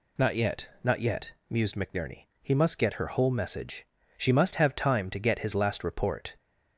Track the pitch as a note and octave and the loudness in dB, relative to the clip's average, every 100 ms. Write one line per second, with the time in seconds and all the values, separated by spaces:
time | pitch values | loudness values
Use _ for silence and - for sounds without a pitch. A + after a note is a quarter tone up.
0 | _ - B2+ F#2 A2 - - - B2 A2+ | _ 0 0 2 0 -2 -10 -4 0 2
1 | A2+ F#2+ - - _ A#2 G#2+ G#2 F#2+ F#2 | 0 -2 -8 -18 _ 0 0 -2 -4 -4
2 | C#2+ - _ _ - C3+ E3 - A2 - | -4 -10 _ _ 0 2 2 2 -2 0
3 | E2 - C3 B2 F2+ - A#1+ - - _ | -4 0 0 0 -2 -4 -8 -12 -18 _
4 | _ _ - B2+ F#3 - D3 - C#3+ A#2+ | _ _ 2 4 2 2 0 2 0 0
5 | F#2 G2 A2+ G#2 G#2+ G2 G2+ - F2 - | -2 -2 0 0 -2 0 0 0 -6 -2
6 | G2 D#2 - - _ _ _ | -2 -2 -10 -18 _ _ _